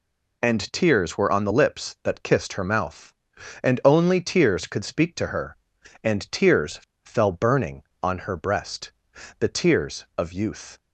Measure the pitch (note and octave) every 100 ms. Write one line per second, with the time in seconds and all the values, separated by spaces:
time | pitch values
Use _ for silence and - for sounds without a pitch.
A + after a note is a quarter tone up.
0 | _ _ _ _ A#2+ A2 - - F3 A#2
1 | E2+ - G2 G2 G2+ A2 C#3+ - - -
2 | F2+ - - A#2 - - F#2 A2 D#2+ -
3 | - _ _ _ - - B2+ B2+ C#3 D#3
4 | F3 F#3 F3 F#3 C3 E2+ - - - -
5 | E3+ - G2+ F2 C2+ - _ _ - _
6 | A2+ G2+ - - F#3+ A#2 D2+ - _ _
7 | - - G#2 E2+ A2+ C3+ F2 C#2 _ _
8 | F2+ F2+ - E2+ F#2 G2+ - - - _
9 | _ - - _ G#2+ - F3 A#2+ C#2 -
10 | - - E2+ F2+ G#2 D#2+ - - _